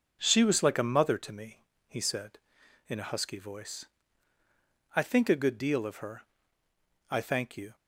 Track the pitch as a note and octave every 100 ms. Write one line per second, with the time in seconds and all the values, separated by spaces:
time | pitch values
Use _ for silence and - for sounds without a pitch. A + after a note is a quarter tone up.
0 | _ _ - A3 A3+ F3+ D3+ C3 A#2+ C3+
1 | D3+ A2 - G#2 A2 - _ _ _ B2
2 | - G#2+ G#2 - _ _ - _ _ G#2+
3 | G2 A2 - G2+ G2+ G2+ G#2 - - _
4 | _ _ _ _ _ _ _ _ _ E3
5 | - B3 A3+ D3+ C#3 A2+ C#3 C#3 G#2+ -
6 | G#2+ A2+ _ _ _ _ _ _ _ _
7 | _ B2+ - C3 B2 - G2+ _